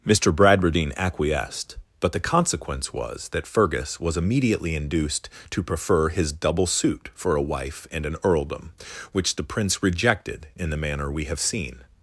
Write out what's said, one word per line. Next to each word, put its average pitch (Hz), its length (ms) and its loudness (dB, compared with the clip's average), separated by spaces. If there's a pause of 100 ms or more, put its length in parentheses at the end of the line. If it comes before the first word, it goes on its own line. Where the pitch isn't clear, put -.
Mister 104 280 4
Bradwardine 87 640 6
acquiesced; 76 800 -2 (220)
but - 120 2
the - 80 -2
consequence - 720 0
was 60 380 -8
that 82 160 -4
Fergus 73 540 0
was 82 180 -2
immediately 101 580 0
induced 76 540 -2 (220)
to 101 100 -2
prefer 80 480 2
his 80 220 0
double 80 340 0
suit - 480 0
for 85 220 0
a 73 60 2
wife 71 500 -6
and 80 160 -6
an 78 160 -6
earldom, 78 480 0 (400)
which - 240 0
the - 80 -4
Prince 98 400 -2
rejected 98 720 0
in 82 160 -4
the 76 120 -4
manner 71 280 -4
we 76 140 -4
have 80 140 -4
seen. 69 460 -4 (200)